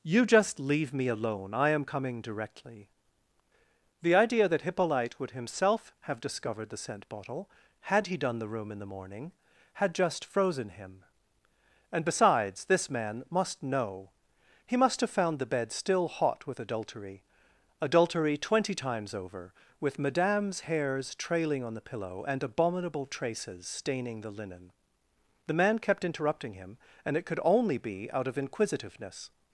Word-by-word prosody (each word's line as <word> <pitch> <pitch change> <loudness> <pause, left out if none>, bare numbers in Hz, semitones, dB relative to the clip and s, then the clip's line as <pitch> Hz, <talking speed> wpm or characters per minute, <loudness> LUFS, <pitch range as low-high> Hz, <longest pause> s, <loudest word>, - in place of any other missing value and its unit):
"You 220 +10 +5
just 215 -6 +6
leave 145 0 0
me 130 -1 0
alone! 110 -4 -3
I 140 +5 +4
am 150 -2 +2
coming 130 -4 -5
directly." 110 -1 -10 1.1
The 170 +1 +5
idea 220 -1 +6
that 160 -4 +1
Hippolyte 165 -10 0
would 130 - -6
himself 190 - 0
have - - -6
discovered - - -6
the - - -10
scent - - -9
bottle, - - -10 0.3
had 205 +1 +3
he 185 0 -3
done 120 -8 -2
the 110 -1 -6
room 110 -1 -7
in 105 - -10
the 100 - -11
morning, 100 - -12 0.4
had 200 -4 +1
just 175 -4 +1
frozen 180 - 0
him. 95 -2 -17 0.9
And - - -1
besides, 95 -2 +4
this 190 -1 +3
man 115 +1 -4
must 180 -1 -1
know; 110 -9 -3 0.5
he 250 +3 0
must 260 -1 +5
have 240 - +2
found 165 -6 +1
the 130 - -3
bed 115 -3 -1
still 180 - +1
hot - - 0
with 135 -3 -8
adultery 105 -4 -8 0.6
adultery 170 -3 +4
twenty 220 +2 +2
times 115 - -5
over, 90 -1 -10 0.3
with 140 -2 -1
madame's 185 +7 +1
hairs 135 -5 -2
trailing 160 -5 0
on 115 -2 -7
the 110 - -10
pillow, 95 -7 -9
and 135 -1 -2
abominable 170 -4 0
traces 95 -8 -7
staining 125 -6 -4
the 110 - -9
linen. 90 -4 -13 0.7
The 155 - -2
man 195 +7 +5
kept 200 -4 +1
interrupting 150 - -2
him, 95 +4 -16 0.3
and 150 +1 0
it 170 - -5
could 165 - -3
only 210 - +5
be 110 -1 -7
out 130 0 -1
of 130 - -5
inquisitiveness. 195 +9 -3
135 Hz, 160 wpm, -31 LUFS, 110-175 Hz, 1.1 s, just